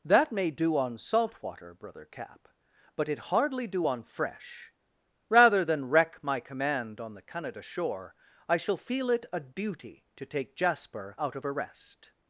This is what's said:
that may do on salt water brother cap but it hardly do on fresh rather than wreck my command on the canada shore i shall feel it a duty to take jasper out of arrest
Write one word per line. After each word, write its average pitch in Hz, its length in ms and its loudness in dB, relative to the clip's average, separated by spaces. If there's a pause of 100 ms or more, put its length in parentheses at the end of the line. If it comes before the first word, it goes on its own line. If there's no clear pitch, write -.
that 233 280 6
may 190 180 0
do 160 280 0
on 123 200 0
salt - 460 0
water 87 320 -10
brother 80 300 -14
cap - 420 -14 (480)
but 151 120 0
it 147 120 -2 (100)
hardly 254 380 2
do 180 200 0
on 123 180 0
fresh - 680 -8 (560)
rather 214 360 8
than 143 260 0
wreck 160 340 4
my 139 160 0
command 131 600 -4
on 113 140 -10
the 92 80 -16
canada 135 400 -8
shore 101 520 -6 (340)
i 170 100 4
shall 190 200 0
feel 254 320 -4
it 240 220 0
a 175 80 -2
duty 143 680 -8 (100)
to - 80 -12
take - 320 -6
jasper 117 600 -2
out 143 180 -4
of 131 100 -8
arrest - 680 -8 (180)